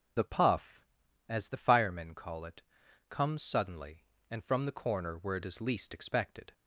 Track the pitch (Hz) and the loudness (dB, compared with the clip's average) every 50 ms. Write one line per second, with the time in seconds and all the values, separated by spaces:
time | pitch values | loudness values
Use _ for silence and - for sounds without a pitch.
0 | _ _ _ 120 107 _ - - 185 127 87 - - - - - _ _ _ _ | _ _ _ -2 -2 _ 4 6 6 6 6 4 -2 -12 -20 -20 _ _ _ _
1 | _ _ _ _ _ - 113 110 - - - - - - 123 120 113 95 87 87 | _ _ _ _ _ -4 -4 -4 -2 -4 -10 -2 6 6 6 6 6 2 -2 -6
2 | 82 82 80 - - 90 82 80 80 82 - - _ _ _ _ _ - - _ | -10 -10 -14 -14 -10 -8 -8 -8 -8 -10 -14 -16 _ _ _ _ _ -20 -20 _
3 | _ _ - - 143 147 156 147 - - - 120 101 90 87 78 71 73 78 - | _ _ -2 -2 0 0 0 -2 -2 2 2 2 0 0 -6 -10 -10 -12 -14 -18
4 | _ _ _ _ _ _ 117 110 - - 131 127 139 143 - - - 123 107 92 | _ _ _ _ _ _ -10 -10 0 0 0 2 2 -2 -4 -4 -2 -2 0 0
5 | 87 82 82 85 87 98 95 92 95 95 - - 110 127 123 98 - - - - | -2 -4 -6 -6 -4 -4 -4 -2 -2 -4 -6 -4 -2 -2 -2 -2 -4 -8 -8 -8
6 | - - - 120 101 _ _ - - - _ _ _ | -6 -2 -2 -2 -2 _ _ -16 -16 -16 _ _ _